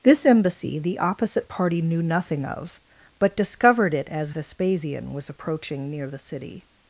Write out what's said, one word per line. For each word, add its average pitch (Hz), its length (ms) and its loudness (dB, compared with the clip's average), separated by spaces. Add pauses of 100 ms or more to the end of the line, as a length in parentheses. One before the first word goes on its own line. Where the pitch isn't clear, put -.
This 277 220 0
embassy 202 540 4
the 170 180 -2
opposite - 500 -2
party 170 340 0
knew 165 200 0
nothing 165 440 0
of, - 340 -10 (400)
but 196 180 2
discovered 220 560 4
it 139 160 -2
as 156 220 -2
Vespasian 147 840 -2
was 139 180 -8
approaching 143 600 -6
near 147 180 -6
the 147 120 -10
city. - 480 -10 (240)